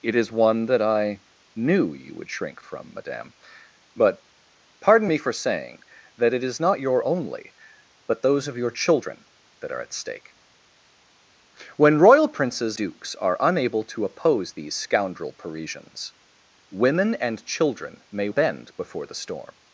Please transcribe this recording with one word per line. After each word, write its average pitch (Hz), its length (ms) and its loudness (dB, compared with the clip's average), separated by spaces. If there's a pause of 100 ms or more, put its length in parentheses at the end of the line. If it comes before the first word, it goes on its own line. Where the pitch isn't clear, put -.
"It 113 140 -2
is 110 160 0
one 113 340 4
that 120 160 2
I 107 380 0 (360)
knew 123 380 0
you 69 220 -16
would 80 140 -14
shrink - 300 -10
from, - 320 -16
madame; 62 440 -14 (600)
but 104 300 2 (540)
pardon 214 320 4
me 156 80 2
for 127 160 -4
saying 73 500 -4 (320)
that 117 180 2
it 123 80 -2
is 127 160 -6
not 170 220 0
your 131 240 0
only, 131 520 -4 (540)
but - 140 0
those 139 260 2
of 131 80 -10
your 120 160 -2
children 120 540 -2 (340)
that - 140 -8
are 62 80 -6
at 62 100 -12
stake. - 440 -12 (1400)
When 151 240 6
royal 269 300 8
princes 120 480 -4
dukes 101 400 -6
are 92 240 0
unable 131 460 0
to 107 200 -6
oppose 110 500 0
these 76 200 -10
scoundrel 92 580 -4
Parisians, - 800 -12 (560)
women 156 460 2
and 117 300 -6
children 104 680 -4
may 101 180 -4
bend 104 480 -2
before 82 300 -8
the - 80 -18
storm." - 420 -12 (180)